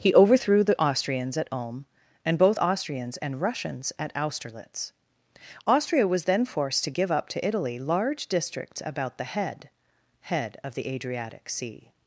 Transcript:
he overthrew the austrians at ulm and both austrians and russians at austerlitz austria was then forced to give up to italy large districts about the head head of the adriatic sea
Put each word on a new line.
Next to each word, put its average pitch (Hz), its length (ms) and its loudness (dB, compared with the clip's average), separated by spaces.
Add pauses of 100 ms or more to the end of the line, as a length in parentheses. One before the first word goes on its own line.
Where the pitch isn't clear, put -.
he - 140 4
overthrew 202 480 8
the 202 180 2
austrians 131 560 -2
at 156 140 -2
ulm 123 340 -8 (400)
and 165 140 0
both 202 220 6
austrians 139 560 -2
and 135 240 -4
russians 156 580 -4
at - 160 -6
austerlitz - 760 -8 (760)
austria 240 400 4
was 180 160 0
then 208 220 2
forced 143 400 -2
to 147 60 -4
give 175 200 0
up 156 200 0
to - 160 -6
italy 147 340 -2
large 196 480 -2
districts - 580 -4
about 139 320 -4
the 127 60 -6
head 160 460 -6 (520)
head 127 420 -4
of 135 120 -8
the 127 120 -4
adriatic 123 640 -6
sea - 440 -10 (120)